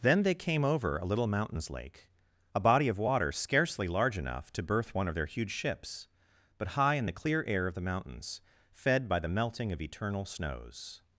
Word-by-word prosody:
Then 125 +11 +7
they 190 -2 +5
came 165 -5 +1
over 155 +3 +2
a 90 - -6
little 105 +6 +1
mountains 100 -6 -2
lake, 65 +7 -12 0.5
a - - +3
body 115 +7 +7
of 110 -4 +1
water 125 +5 +2
scarcely 145 - +2
large 110 +5 +2
enough 65 -4 -6
to - - -4
berth 110 +1 -1
one 95 0 0
of 85 - -2
their 80 -2 -2
huge 115 -4 -4
ships, - - -4 0.5
but - - -5
high 140 +1 +4
in 135 -6 0
the 95 - -2
clear 155 - 0
air 95 -4 +1
of 90 - -6
the 95 - -7
mountains, 90 -9 -5 0.3
fed 130 +5 +2
by 85 -3 +2
the 85 - -5
melting 115 +3 -1
of 85 - -6
eternal 100 +5 -5
snows. 80 -10 -8
105 Hz, 205 wpm, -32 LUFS, 90-130 Hz, 0.5 s, Then